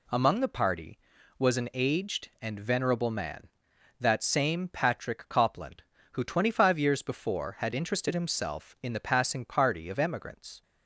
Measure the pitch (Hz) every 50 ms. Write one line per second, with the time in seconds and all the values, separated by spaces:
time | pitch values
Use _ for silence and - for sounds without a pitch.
0 | _ _ - 123 127 135 180 233 269 220 - - 117 95 90 82 85 85 - _
1 | _ _ _ _ - _ _ _ 127 127 120 123 120 - - 127 127 135 147 175
2 | 196 202 - - - - _ _ - 113 107 101 104 110 123 127 127 127 123 113
3 | 120 117 110 104 85 78 76 - - - _ _ _ _ _ _ _ _ _ _
4 | 120 117 110 - - - - 151 139 151 165 175 185 175 - - - 123 120 -
5 | - - 117 - - _ - 127 117 110 - - 80 69 - - _ _ _ _
6 | _ _ - - 123 - - 170 190 233 220 - 208 185 180 151 147 143 143 131
7 | - - 123 - - 113 98 85 71 82 - - 120 117 110 131 165 - 202 180
8 | - - 165 175 170 160 - - - - 147 78 - - - _ - 123 113 104
9 | - - 135 127 127 - - 135 117 - - 147 135 127 98 85 80 87 95 127
10 | 147 175 151 101 - - - _ - - - - _ _ _ _ _